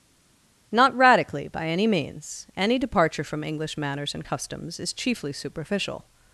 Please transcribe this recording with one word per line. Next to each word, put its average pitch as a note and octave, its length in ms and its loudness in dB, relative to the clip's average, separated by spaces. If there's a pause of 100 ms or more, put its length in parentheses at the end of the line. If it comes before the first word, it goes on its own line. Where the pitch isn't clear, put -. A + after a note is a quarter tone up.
(720)
"Not B3+ 260 6
radically, A3 500 6
by D#3+ 220 -4
any F#3 180 2
means. D3+ 580 -2 (120)
Any G#3+ 200 2
departure F#3 460 2
from D3+ 180 -6
English D#3 360 -6
manners C#3+ 360 -4
and D#3 120 -10
customs - 560 -8
is - 160 -6
chiefly F3+ 380 -4
superficial. - 760 -6 (260)